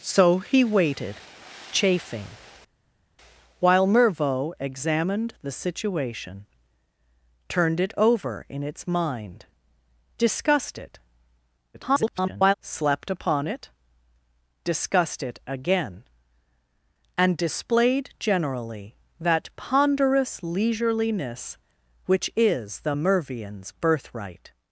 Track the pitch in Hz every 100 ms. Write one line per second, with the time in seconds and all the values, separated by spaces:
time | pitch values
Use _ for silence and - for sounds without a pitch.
0 | - - 175 185 - 262 240 208 160 135
1 | 101 - - - - - - - 196 180
2 | - 113 98 - - - _ _ _ _
3 | _ _ - _ _ _ 180 185 190 220
4 | 240 160 147 131 147 - 139 135 151 156
5 | 175 202 226 - 139 - 180 170 214 175
6 | 127 113 - 98 104 _ _ _ _ _
7 | _ _ _ _ _ 180 165 165 190 -
8 | 220 233 131 95 - 139 143 151 - 175
9 | 165 123 104 98 - _ _ _ _ _
10 | _ - 233 - - 294 - - 85 -
11 | _ _ _ _ _ _ _ - - 269
12 | 226 - 185 190 196 202 - - 147 143
13 | - 190 - 147 151 262 - _ _ _
14 | _ _ _ _ _ _ - 160 - 185
15 | 165 - 127 - - 131 139 185 123 90
16 | - _ _ _ _ _ _ _ _ _
17 | _ - 185 170 170 - - 233 240 262
18 | 269 _ - 185 147 131 117 110 101 _
19 | _ _ 170 160 - - - 269 285 277
20 | 269 269 254 - 170 175 226 220 233 226
21 | 226 208 131 123 - - _ _ _ _
22 | - 185 - - 226 143 104 - 151 147
23 | 170 190 139 123 101 104 95 _ 165 156
24 | - 117 98 85 - _ _